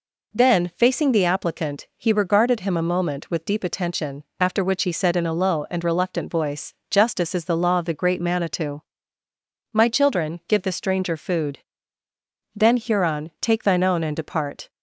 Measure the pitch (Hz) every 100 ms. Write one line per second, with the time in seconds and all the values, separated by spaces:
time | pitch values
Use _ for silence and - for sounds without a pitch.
0 | _ _ _ 214 254 190 175 _ 247 -
1 | 285 226 175 175 175 - 156 143 - _
2 | 226 208 190 208 240 233 185 170 170 175
3 | 175 139 - 165 - 208 175 - 175 -
4 | 147 139 - _ 185 - 185 190 180 -
5 | 180 175 170 165 190 160 147 170 170 170
6 | 185 180 160 170 151 147 - _ _ 196
7 | 233 - 170 180 160 170 175 180 170 160
8 | 180 175 175 180 170 - 151 147 _ _
9 | _ _ _ _ _ _ _ 214 233 -
10 | 285 208 156 170 - 208 190 - 196 190
11 | 185 160 - 170 151 139 _ _ _ _
12 | _ _ _ _ _ 202 220 247 - 208
13 | 175 151 156 _ - 226 208 180 185 175
14 | 156 147 151 165 143 143 - _